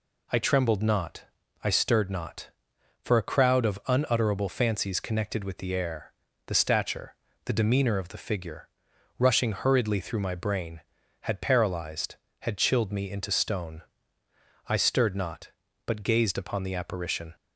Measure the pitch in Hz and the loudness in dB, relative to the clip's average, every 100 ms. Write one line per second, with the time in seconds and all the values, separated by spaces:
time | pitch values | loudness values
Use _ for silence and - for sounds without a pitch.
0 | _ _ _ 120 - 139 123 104 107 104 | _ _ _ -2 2 4 4 2 2 2
1 | 85 - - _ _ _ 107 - - 113 | 0 -10 -20 _ _ _ -2 -2 2 2
2 | 95 92 82 - - _ _ _ _ _ | 2 -4 -6 -12 -20 _ _ _ _ _
3 | - 117 - - 127 127 113 98 - 127 | 2 2 2 4 4 4 2 -2 0 0
4 | 147 113 110 98 98 - 120 107 101 92 | 2 2 2 0 -2 0 0 0 -2 -4
5 | - 110 104 110 98 90 92 92 87 78 | -2 -2 0 -4 -4 -6 -2 -2 -2 -6
6 | - _ _ _ - 104 - 110 - - | -12 _ _ _ -4 -2 2 2 0 -8
7 | - _ _ _ - 110 107 131 131 101 | -10 _ _ _ -2 2 4 4 2 0
8 | 87 - - 101 87 78 - _ _ _ | -4 -12 -4 -4 -4 -10 -14 _ _ _
9 | _ - 127 - 120 98 135 135 107 104 | _ 2 2 4 0 0 2 2 2 0
10 | - 110 98 90 104 98 85 82 _ _ | 0 -2 -2 -2 -2 -2 -4 -12 _ _
11 | _ _ - 104 - 127 104 87 80 80 | _ _ -6 -4 2 4 4 0 -6 -8
12 | - - _ _ - 104 - 123 101 101 | -8 -10 _ _ -6 -2 2 2 2 -2
13 | 98 98 98 - - 95 85 80 - _ | -4 -6 -4 -2 -2 -2 -4 -10 -16 _
14 | _ _ _ _ _ _ - 113 - - | _ _ _ _ _ _ -2 0 2 2
15 | 113 95 87 82 - _ _ _ - 107 | 2 0 -4 -6 -16 _ _ _ -6 -4
16 | 98 117 110 - - 101 95 90 87 90 | 0 2 2 -2 -4 -4 -4 -4 -4 -6
17 | 87 - 85 - _ | -4 -6 -8 -14 _